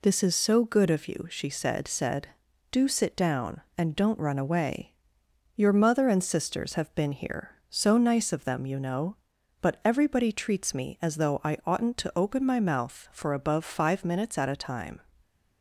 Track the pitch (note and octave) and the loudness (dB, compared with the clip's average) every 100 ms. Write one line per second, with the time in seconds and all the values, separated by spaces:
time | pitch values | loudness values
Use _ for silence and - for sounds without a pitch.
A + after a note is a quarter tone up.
0 | G3+ - F#3 E3+ - A3 A3+ G#3 F#3 D#3 | 2 2 2 2 4 4 4 4 4 2
1 | - - E3 - C#3 - C3+ - - - | -2 -10 -10 -8 -8 -4 -2 -2 -4 -2
2 | C3 C3+ - _ _ _ _ B3+ C4+ - | -2 -2 -6 _ _ _ _ 0 2 2
3 | G3 - F3 C#3 G2+ - _ - E3 D3+ | -2 0 0 0 -4 -10 _ -2 -2 2
4 | G3+ - D3+ C#3 C3+ E3+ C#3 - - _ | 0 2 -2 -2 -2 -2 -2 -6 -12 _
5 | _ _ _ _ _ - G3+ G3+ A3 B3 | _ _ _ _ _ 2 4 6 6 6
6 | C4+ F#3+ - E3 - - - - D#3 - | 4 2 2 -2 -2 -6 -4 -4 -4 -2
7 | D3 C#3 - - - _ _ - G#3 A3+ | -2 -2 -8 -8 -12 _ _ 0 4 4
8 | A#3+ A#3 - D#3 - B2+ C3 C3+ C3+ C3 | 4 2 0 -4 -4 -6 -4 -6 -4 -2
9 | E3 - _ _ _ _ F3+ - G#3+ A#3+ | -4 -6 _ _ _ _ -2 2 0 2
10 | D4 B3+ A#3+ - - G3 - C3+ C3+ - | 2 2 0 -2 -2 -2 -2 -6 -8 -4
11 | E3 D#3 D3+ C#3+ D3+ D3+ - F#3 A#3 A#3+ | -4 0 0 0 -2 -4 -2 -2 -2 -4
12 | - - G3+ C4 C4 B3 F#3+ C3+ A#2+ - | -4 -2 -2 0 0 0 0 0 -4 -10
13 | - - D3+ C#3 D3+ D#3 - - D#3 F#3+ | -20 -8 -4 -2 0 -2 -2 -2 0 0
14 | F3 F3 A3 - C3+ C#3+ - A#2+ D#2+ - | -2 -2 -2 -4 -4 -4 -6 -8 -8 -14
15 | _ _ _ _ _ _ | _ _ _ _ _ _